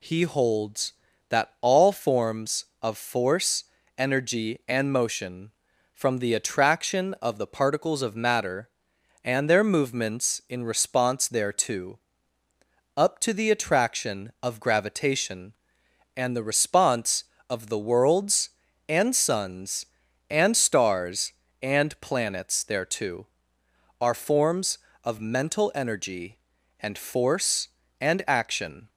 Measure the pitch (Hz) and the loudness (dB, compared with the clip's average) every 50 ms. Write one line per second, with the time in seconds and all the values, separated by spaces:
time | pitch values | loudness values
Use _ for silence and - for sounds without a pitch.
0 | - - 160 165 175 156 - 147 123 117 110 107 107 104 107 - - - _ _ | -6 -2 0 0 0 0 2 2 2 2 2 0 -2 -4 -6 -8 -8 -8 _ _
1 | _ _ _ _ _ _ 120 113 - - _ _ - 123 127 147 180 202 190 - | _ _ _ _ _ _ 0 0 0 0 _ _ 2 6 8 8 8 6 4 0
2 | - 147 131 123 117 113 110 110 110 110 - - - _ _ _ - 113 107 - | 0 2 2 2 2 0 -2 -6 -6 -6 -6 -6 -8 _ _ _ -4 -4 -4 -4
3 | - - - 127 123 131 156 190 - - - - - _ _ _ _ _ _ - | -14 -6 -2 0 2 2 2 2 0 -2 -2 -2 -6 _ _ _ _ _ _ -4
4 | 131 135 135 135 127 117 120 117 110 110 110 - _ - 127 131 139 139 135 127 | -2 0 0 0 -2 -2 -4 -2 -2 -4 -6 -8 _ -2 -2 0 0 2 2 2
5 | 120 110 - - 104 92 90 92 98 113 _ _ _ _ _ _ _ _ _ - | 2 0 -2 -6 -8 -10 -10 -14 -18 -20 _ _ _ _ _ _ _ _ _ -2
6 | - 135 131 127 123 117 113 110 - - - - 139 143 160 - - - - 190 | 0 0 0 0 0 0 0 0 -2 -2 2 4 4 4 4 2 -2 -4 -2 -2
7 | 185 190 190 - - 120 107 104 104 - - - 139 139 143 143 - 165 156 135 | -4 -4 -6 -4 -4 -6 -4 -4 -8 -8 -2 0 0 0 0 -2 -2 -4 -2 -2
8 | 131 110 101 113 117 120 120 117 104 92 92 98 113 _ _ _ _ _ _ _ | -4 -4 -4 -2 0 0 0 0 0 -4 -8 -8 -12 _ _ _ _ _ _ _
9 | _ _ _ _ - 120 127 135 143 151 170 190 214 214 190 156 143 123 117 120 | _ _ _ _ -4 -2 -2 0 4 4 4 4 6 4 2 2 2 0 -2 -2
10 | 113 110 110 120 - - - - _ _ 123 123 120 113 110 - - - - 131 | -2 -2 -2 -4 -4 -4 -4 -6 _ _ -8 -6 -6 -4 -2 -2 -2 2 2 4
11 | 123 123 131 131 - - 123 113 104 101 - - - - 113 95 90 92 101 _ | 4 4 2 0 -4 -2 0 -2 -2 0 -2 -2 -2 -2 -4 -6 -6 -10 -16 _
12 | _ _ _ _ _ _ _ _ _ _ _ _ _ _ _ _ _ _ _ 139 | _ _ _ _ _ _ _ _ _ _ _ _ _ _ _ _ _ _ _ 4
13 | 156 185 - _ - 226 214 190 220 220 214 208 - - 160 131 120 113 - - | 4 4 2 _ -4 -2 0 0 2 2 2 0 2 2 2 4 4 2 -2 -6
14 | - 117 101 98 98 110 _ _ - 123 117 110 - 127 110 107 98 104 _ - | -6 -6 -8 -8 -12 -14 _ _ -6 -6 -6 -2 0 2 2 2 2 -2 _ -2
15 | - 143 135 - - - 95 92 90 101 - _ _ _ _ _ _ _ _ _ | -2 0 0 0 -4 -6 -8 -12 -14 -18 -20 _ _ _ _ _ _ _ _ _
16 | _ _ _ 131 127 127 123 120 107 110 104 - - - - 180 185 151 123 117 | _ _ _ -6 -4 -4 -4 -4 -4 -2 0 0 0 4 4 4 6 6 2 2
17 | 113 - - - - _ _ _ _ _ 127 113 113 107 113 104 104 110 120 120 | 0 -2 -4 -4 -4 _ _ _ _ _ -8 -8 -6 -6 -6 -4 0 2 4 4
18 | 127 143 170 190 202 202 - - - - _ _ _ _ _ _ _ - 156 170 | 6 6 4 2 2 0 -2 -2 -2 -4 _ _ _ _ _ _ _ -2 0 2
19 | 208 247 247 - - - 127 107 98 92 92 92 95 - - - - _ _ _ | 2 2 2 0 0 0 0 -2 -2 -6 -8 -12 -10 -8 -8 -8 -10 _ _ _
20 | _ _ _ _ _ _ - 156 170 208 226 - - - - 139 120 107 98 92 | _ _ _ _ _ _ 2 2 2 4 4 2 2 4 4 4 4 4 2 0
21 | 90 87 95 - - - _ _ _ _ _ _ 131 131 139 143 147 151 - _ | -2 -6 -6 -6 -8 -8 _ _ _ _ _ _ -4 0 0 0 0 0 -4 _
22 | - - 143 127 117 104 98 90 95 - - - - - 107 98 92 _ - - | -8 -4 -2 -2 -2 -2 -4 -6 -6 -4 -4 -4 -2 -2 -2 -4 -2 _ -6 -6
23 | 107 95 87 90 107 _ _ _ _ _ _ _ _ _ _ _ _ _ _ _ | -6 -6 -8 -10 -14 _ _ _ _ _ _ _ _ _ _ _ _ _ _ _
24 | 123 120 113 - - - 147 147 147 160 170 185 185 - - - _ _ _ _ | 0 0 0 -2 0 2 4 4 4 2 2 0 -2 -4 -6 -6 _ _ _ _
25 | _ 120 113 110 110 110 120 131 135 160 - 214 208 208 - 143 131 120 110 92 | _ -6 -6 -4 -6 -2 -2 -2 -2 -2 0 0 -2 0 0 -4 -4 -4 -4 -6
26 | - 98 92 90 87 92 110 _ _ _ _ _ _ _ _ _ - 107 101 - | -6 -8 -8 -10 -10 -12 -14 _ _ _ _ _ _ _ _ _ -8 -8 -8 -8
27 | - - - 131 123 127 160 196 - - - - - - _ _ _ _ _ _ | -12 -6 -2 0 0 0 0 0 0 -2 -2 -2 -4 -8 _ _ _ _ _ _
28 | 131 147 170 196 - - 139 120 113 - - - 101 80 69 80 107 _ _ | -2 -2 0 0 0 0 0 0 0 -2 -6 -6 -6 -8 -10 -16 -20 _ _